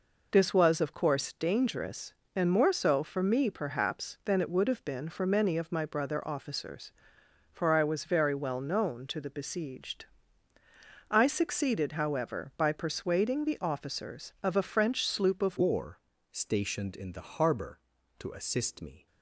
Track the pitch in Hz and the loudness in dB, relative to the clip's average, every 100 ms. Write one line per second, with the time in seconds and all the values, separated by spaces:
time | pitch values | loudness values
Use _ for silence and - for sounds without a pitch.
0 | _ _ _ 196 185 185 170 160 156 - | _ _ _ 4 6 6 6 6 0 2
1 | 165 139 - - 160 214 262 147 82 - | 2 2 -2 -2 0 2 0 0 -6 -8
2 | - _ _ 190 175 185 330 370 170 139 | -14 _ _ 0 2 4 4 2 2 2
3 | 151 185 185 247 254 - 143 127 101 - | 0 -2 2 2 0 -2 -6 0 0 -2
4 | - - - 196 175 180 208 254 - 131 | -12 -10 0 0 2 2 0 0 -4 -6
5 | 160 - 190 202 208 160 165 160 156 147 | -6 -4 0 2 2 0 -2 -4 -4 -4
6 | 139 151 - 143 - 139 - 71 - _ | -2 -4 -4 -6 -6 -10 -10 -14 -16 _
7 | - _ _ _ _ - 165 160 151 156 | -20 _ _ _ _ -2 2 4 2 0
8 | - 170 147 143 139 127 139 202 196 120 | 0 2 2 0 -2 -4 -2 0 0 -4
9 | 135 160 139 147 139 180 147 127 - - | -8 -6 -6 -8 -6 -6 -6 -10 -12 -14
10 | - _ _ _ _ _ _ - - - | -16 _ _ _ _ _ _ -20 -20 -20
11 | _ 214 269 - 330 - 277 196 147 151 | _ 4 4 2 -2 0 0 0 0 0
12 | 151 139 117 95 139 - 156 151 160 - | -2 0 -4 -6 -8 0 0 0 -4 -4
13 | 180 175 214 277 302 - 175 143 135 - | 0 0 2 0 -2 -2 -2 -4 -6 -8
14 | 120 117 - _ 196 180 - 220 214 262 | -10 -12 -16 _ 0 0 2 2 2 2
15 | - - 190 190 190 - 180 104 76 - | -4 2 2 2 -2 2 2 2 -4 -14
16 | _ _ _ - - 104 101 - 98 - | _ _ _ -10 -2 0 0 -4 -6 -6
17 | 95 85 - - 160 123 71 - _ _ | -8 -8 -12 0 2 2 -4 -14 _ _
18 | _ _ - - - 123 - - 78 65 | _ _ -10 -8 -4 -4 -4 -8 -14 -14
19 | _ _ | _ _